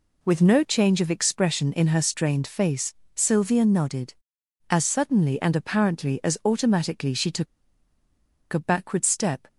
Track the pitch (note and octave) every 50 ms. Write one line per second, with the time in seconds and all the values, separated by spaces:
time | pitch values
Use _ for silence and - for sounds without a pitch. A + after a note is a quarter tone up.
0 | _ _ _ _ _ F#3 F3 E3 F3+ F#3 A3+ C#4+ D#4 - - - G#3 G3 F#3+ F3
1 | F#3 D#3+ E3+ - - - - - F#3+ E3+ - - D3 C#3 - E3+ E3 D#3+ D#3 E3
2 | D#3 - - - E3 D3+ C#3+ C#3 C#3 - - - G3+ E3+ C#3 C3 - - - -
3 | - _ _ - - - A3+ G#3 G#3 G3 A#3+ A#3+ A#3 G#3+ G3 F3+ D3+ C3+ - C3
4 | B2+ - - _ _ _ _ _ _ _ _ _ _ _ F3+ E3+ - - - C4+
5 | C#4+ _ C#4 G#3 E3 C#3 C3+ C#3+ F3 E3+ D#3+ D#3+ - - - G#3+ G#3+ G3 F3 -
6 | - C#3 C3+ - - E3+ D#3+ - _ G#3+ A3+ - - A#3 G#3 F3 D#3 - D#3+ _
7 | - C#3 B2+ - - E3+ - - D#3+ _ _ _ _ _ _ _ _ _ _ _
8 | _ _ _ _ _ _ _ _ _ _ - D#3+ D#3 - F3 F3 - - - F3+
9 | - - - - A3+ F3+ C3+ - _ _ _